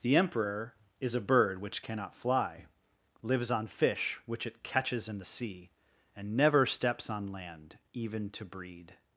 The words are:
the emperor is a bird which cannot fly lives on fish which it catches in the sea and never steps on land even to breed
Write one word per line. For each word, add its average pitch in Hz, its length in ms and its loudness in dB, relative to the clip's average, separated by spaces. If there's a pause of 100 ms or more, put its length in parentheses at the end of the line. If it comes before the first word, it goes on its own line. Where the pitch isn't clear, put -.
the 127 160 6
emperor 110 560 0 (260)
is 123 140 -2
a 120 80 0
bird 101 400 4
which 101 220 -6
cannot 104 340 -6
fly 98 520 -2 (540)
lives 120 300 2
on 110 160 0
fish - 580 0
which 113 220 -4
it - 160 -12
catches 120 460 -2
in 104 100 -6
the 92 60 -10
sea 92 460 -8 (460)
and 104 200 -4
never 143 300 6
steps - 440 -2
on 101 220 -6
land 85 460 -12 (160)
even 110 360 -4
to - 140 -10
breed 90 540 -12 (180)